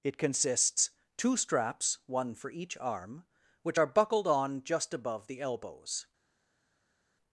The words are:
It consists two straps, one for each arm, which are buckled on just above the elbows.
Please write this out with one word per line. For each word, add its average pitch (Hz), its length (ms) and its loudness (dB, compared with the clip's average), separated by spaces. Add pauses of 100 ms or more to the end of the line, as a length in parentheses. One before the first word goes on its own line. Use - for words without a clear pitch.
It 139 140 0
consists - 720 2 (260)
two 247 220 2
straps, - 680 0
one 127 260 -2
for 131 160 -10
each 170 280 -8
arm, 113 480 -6 (380)
which 165 160 0
are 156 100 6
buckled 214 400 4
on 139 360 2
just 160 300 -2
above 113 360 -6
the 127 120 -12
elbows. 110 680 -6 (1300)